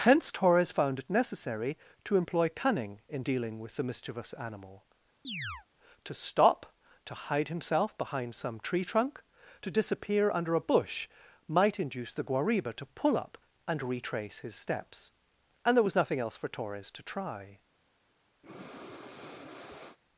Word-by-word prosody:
Hence 265 +8 +7
Torres 175 -2 +5
found 135 -2 +2
it 135 +3 -9
necessary 140 - +1 0.3
to 205 - +1
employ 170 -2 +3
cunning 110 - 0
in 145 -3 -6
dealing 120 -4 -2
with 115 0 -12
the 145 - -2
mischievous 125 -1 -6
animal. 100 -4 -11 1.2
To - - -8
stop, - - +5 0.3
to - - -9
hide 145 +1 -1
himself 170 +5 +1
behind 120 -5 -4
some 115 -3 -5
tree 175 - -1
trunk, 225 +9 0 0.4
to - - -6
disappear 205 -1 +2
under 170 -2 0
a 165 - +4
bush, - - +1 0.4
might 195 +5 +4
induce 125 -7 -5
the - - -3
guariba 160 - +1
to 140 - -9
pull 285 - +1
up - - -6 0.3
and 160 -5 -2
retrace 125 -4 -4
his - - -9
steps, - - -5 0.5
and 240 +1 +6
there 235 - +9
was 195 -2 0
nothing 160 -6 +3
else 110 -2 -4
for - - -5
Torres 100 -1 -8
to - - -12
try. 100 - -8
145 Hz, 145 wpm, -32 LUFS, 120-190 Hz, 1.2 s, there